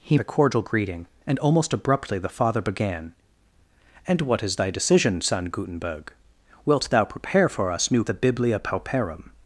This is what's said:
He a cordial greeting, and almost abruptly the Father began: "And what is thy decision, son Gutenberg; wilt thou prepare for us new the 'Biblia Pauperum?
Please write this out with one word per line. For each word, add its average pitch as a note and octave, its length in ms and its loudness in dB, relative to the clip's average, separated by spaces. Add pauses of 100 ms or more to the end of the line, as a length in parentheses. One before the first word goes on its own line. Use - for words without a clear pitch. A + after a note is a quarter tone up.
He - 180 2
a G#2+ 60 0
cordial C3 380 2
greeting, F#2 440 -4 (180)
and C3+ 140 -2
almost D#3 340 2
abruptly A#2 460 -2
the F2+ 100 -6
Father A#2 320 0
began: F#2 520 -4 (920)
"And F3 140 2
what B2 220 0
is F#2+ 140 -4
thy F#2+ 120 0
decision, F#2+ 520 2
son F2+ 240 -2
Gutenberg; E2+ 680 -8 (520)
wilt C#3+ 260 2
thou A2+ 140 6
prepare - 440 0
for F#2+ 220 -2
us - 200 -2
new A#2+ 160 4
the G#2 80 -4
'Biblia A#2+ 440 0
Pauperum? F#2+ 720 -6 (120)